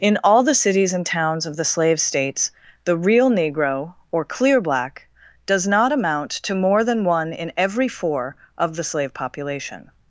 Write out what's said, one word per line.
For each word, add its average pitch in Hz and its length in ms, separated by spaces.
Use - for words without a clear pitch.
In 208 220
all 214 180
the 269 140
cities 190 380
and 180 120
towns 160 400
of 151 120
the 160 60
slave 160 380
states, - 480
the 175 120
real 220 320
Negro, 151 640
or 165 140
clear 262 340
black, 135 480
does 190 220
not 214 240
amount 160 400
to - 240
more 190 280
than 226 220
one 165 260
in 165 240
every 196 320
four 143 480
of 165 200
the 165 60
slave 143 300
population. - 760